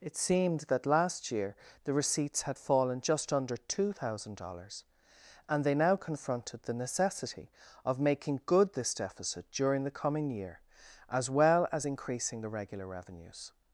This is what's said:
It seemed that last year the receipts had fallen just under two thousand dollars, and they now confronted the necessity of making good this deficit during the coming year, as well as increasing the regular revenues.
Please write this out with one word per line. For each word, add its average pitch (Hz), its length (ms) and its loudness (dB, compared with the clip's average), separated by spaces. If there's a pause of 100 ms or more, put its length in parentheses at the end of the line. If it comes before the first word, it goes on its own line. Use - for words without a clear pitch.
It 170 160 -8
seemed 180 440 2
that - 260 0
last 165 440 2
year 104 240 -2 (280)
the 143 100 -2
receipts 143 500 0
had 135 160 -6
fallen 131 440 2
just - 320 0
under 127 240 0
two 202 340 -2
thousand 110 480 -6
dollars, 90 480 -12 (640)
and 147 160 2
they 143 80 4
now 165 240 6
confronted 131 680 -6
the 120 120 -4
necessity 127 720 -2 (340)
of 127 160 0
making 143 460 2
good 190 280 6
this 123 200 -2
deficit - 580 -6
during 135 340 2
the 139 140 -6
coming 151 300 0
year, 95 320 -6 (480)
as 127 220 -2
well 160 420 6
as 147 140 -2
increasing 127 560 -4
the 110 80 -6
regular 101 380 -6
revenues. 90 680 -14 (220)